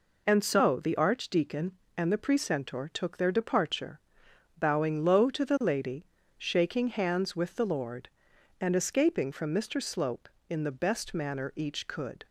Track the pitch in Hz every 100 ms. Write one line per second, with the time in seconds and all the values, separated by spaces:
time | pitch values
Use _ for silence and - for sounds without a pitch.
0 | _ _ - 208 - 202 214 131 156 -
1 | 160 247 - 175 143 147 180 _ _ -
2 | 170 214 - 277 - 151 131 123 147 -
3 | 175 - 180 185 226 240 156 - - -
4 | _ _ - _ _ - 156 147 156 151
5 | 165 190 254 - 269 285 214 139 127 135
6 | - _ _ _ - 180 175 247 247 220
7 | 180 180 190 170 170 - 220 147 120 123
8 | - _ _ _ _ _ 185 180 - 269
9 | 320 247 135 - 156 175 - 285 - -
10 | 135 123 - _ _ 160 147 131 180 226
11 | - 175 143 139 135 - 151 - - -
12 | 127 - -